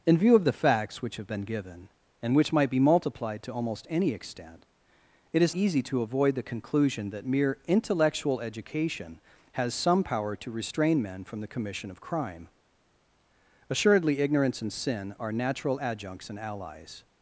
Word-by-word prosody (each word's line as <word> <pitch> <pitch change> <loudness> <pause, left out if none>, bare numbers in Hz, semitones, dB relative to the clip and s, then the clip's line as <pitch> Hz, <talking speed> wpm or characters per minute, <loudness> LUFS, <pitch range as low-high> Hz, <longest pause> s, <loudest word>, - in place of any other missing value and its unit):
In 165 0 +8
view 230 +7 +8
of 220 - +6
the - - +4
facts 110 +2 +1
which 115 -4 -6
have 110 -3 -10
been 105 -2 -5
given, 95 -4 -8 0.3
and 120 +3 +1
which 155 +2 +4
might 145 -4 +4
be 130 - +1
multiplied 135 -8 +3
to - - -9
almost 115 -3 -5
any 170 +2 +1
extent, 80 -2 -14 0.7
it 165 +1 +4
is 170 -1 +3
easy 185 -7 +2
to 125 -1 -1
avoid 135 +4 +2
the 125 - -4
conclusion 120 -2 -1
that 105 +4 -10
mere 135 +1 +1
intellectual 155 - +2
education 115 - -5 0.3
has 120 -2 -2
some 175 +8 +3
power 105 - -3
to 120 - -11
restrain 155 +8 +1
men 95 -2 -8
from 105 +3 -10
the 105 - -8
commission 105 -3 -7
of 90 - -16
crime. - - -6 1.2
Assuredly, 155 0 +4
ignorance 140 -3 +2
and 110 -2 -5
sin 100 -7 -4
are 110 -2 -5
natural 130 +4 -2
adjuncts 105 -7 -7
and 105 -2 -10
allies. 95 -8 -11
125 Hz, 170 wpm, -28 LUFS, 105-150 Hz, 1.2 s, In